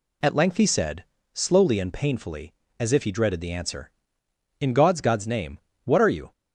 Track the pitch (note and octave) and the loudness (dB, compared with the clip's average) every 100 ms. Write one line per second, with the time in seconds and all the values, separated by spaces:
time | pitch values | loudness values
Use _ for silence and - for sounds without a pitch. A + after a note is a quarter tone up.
0 | _ _ D3+ C#3 F3+ F3+ G#3+ - D#2 D2 | _ _ 0 2 0 2 0 0 -2 -6
1 | - _ _ - - F3+ F#3 G#2 F#2 - | -16 _ _ -10 2 4 4 2 -2 -4
2 | C#3+ B2 F#2 D2+ D#2 _ _ _ A2+ C#3 | -4 -4 -6 -12 -14 _ _ _ 0 0
3 | A2 F#2+ G#2+ F2 F2 F2 F2 C#2+ C2 _ | 0 -2 -2 -2 -6 -8 -8 -10 -16 _
4 | _ _ _ _ _ _ C#3 B2 E3 E3+ | _ _ _ _ _ _ 0 4 4 4
5 | B2+ A2+ G#2+ A#2 D2+ C#2+ _ _ - E3 | 0 -2 -2 -6 -6 -12 _ _ 0 2
6 | A3 F2 C2+ _ _ | 4 0 -8 _ _